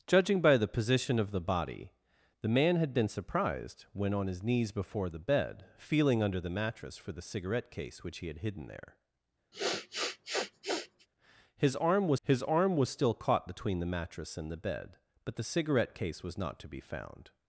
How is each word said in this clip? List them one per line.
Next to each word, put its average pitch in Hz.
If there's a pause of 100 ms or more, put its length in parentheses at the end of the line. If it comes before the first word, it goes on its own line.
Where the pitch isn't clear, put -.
Judging 185
by 151
the 107
position 120
of 101
the 98
body, 82 (480)
the 110
man 139
had 160
been 117
surprised 92
when 98
on 101
his 92
knees 117
before 98
the 80
bed, 78 (120)
feeling 139
under 92
the 87
mattress 101
for -
the 80
cigarette 101
case -
which 85
he 90
had 76
hidden 95
there. - (2500)
His 139
arm 180
was 135
his 131
arm 180
was 127
still 120
caught -
between 90
the 87
mattress 85
and 80
the 82
bed, 71 (260)
but -
the 120
cigarette 147
case -
was 87
not 85
to -
be 71
found. - (180)